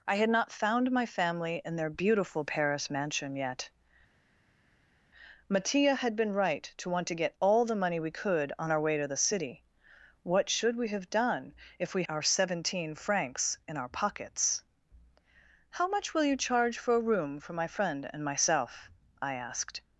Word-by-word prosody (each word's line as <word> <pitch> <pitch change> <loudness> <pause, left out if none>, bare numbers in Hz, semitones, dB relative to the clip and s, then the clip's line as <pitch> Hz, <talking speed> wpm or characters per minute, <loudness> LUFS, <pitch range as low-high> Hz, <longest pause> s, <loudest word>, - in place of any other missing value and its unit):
I 195 - +3
had 220 +2 +3
not 230 0 +3
found 240 +4 +1
my 250 -1 +2
family 170 -6 -1
in 165 - -6
their 155 -1 -2
beautiful 180 -2 +1
Paris 145 -1 0
mansion 145 0 -3
yet. 130 -2 -5 1.8
Mattia 275 +9 +4
had 245 -3 -1
been 215 -3 0
right 200 -2 +1
to 180 - -7
want 180 -1 -1
to 175 - -2
get 165 -2 -1
all 215 +5 +6
the 225 -4 -1
money 175 -2 0
we 160 0 -4
could 165 -6 -1
on 160 0 -3
our 155 - +4
way 155 0 +1
to 145 - -1
the 140 -1 -6
city. 150 - +1 0.6
What 180 +3 +2
should 235 +2 +2
we 240 -2 -2
have 200 -3 -5
done 225 +2 0 0.2
if 180 +1 -4
we 185 - +1
our 155 -1 -4
seventeen 175 -2 +2
francs 180 -5 0
in 160 - -7
our 125 -3 -5
pockets? 205 +7 0 1.0
"How 355 0 0
much 410 +1 -2
will 315 -2 +3
you 280 -1 +3
charge 240 -2 +2
for 240 -1 +3
a 235 - +1
room 170 -11 0
for 165 +4 -13
my 165 -1 -2
friend 170 -10 -3
and 150 0 -8
myself?" 140 -9 +1 0.3
I 135 -1 -2
asked. 120 -2 -5
180 Hz, 175 wpm, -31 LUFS, 155-225 Hz, 1.8 s, all